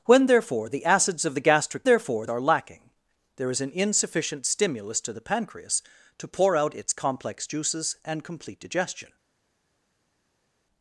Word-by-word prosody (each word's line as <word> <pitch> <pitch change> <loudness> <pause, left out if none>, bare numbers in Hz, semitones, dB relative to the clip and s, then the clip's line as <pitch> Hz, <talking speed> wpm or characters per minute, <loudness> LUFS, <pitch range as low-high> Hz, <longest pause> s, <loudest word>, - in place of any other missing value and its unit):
When 260 +3 +8
therefore 230 - +3
the 140 +5 -7
acids 185 -2 +4
of 160 - -3
the 145 - -2
gastric 150 - +3
therefore 230 - +3
are 120 +1 -3
lacking, 145 +1 -1 0.5
there 130 -1 -4
is 125 - -1
an 135 0 -5
insufficient 180 - 0
stimulus 160 - 0
to - - -6
the - - -14
pancreas - - -3 0.4
to - - -11
pour 190 -1 +2
out 150 0 0
its - - -2
complex 135 -3 -4
juices 155 +1 -2
and 155 -1 -7
complete 155 - -13
digestion. - - -5
155 Hz, 150 wpm, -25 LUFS, 135-195 Hz, 0.5 s, When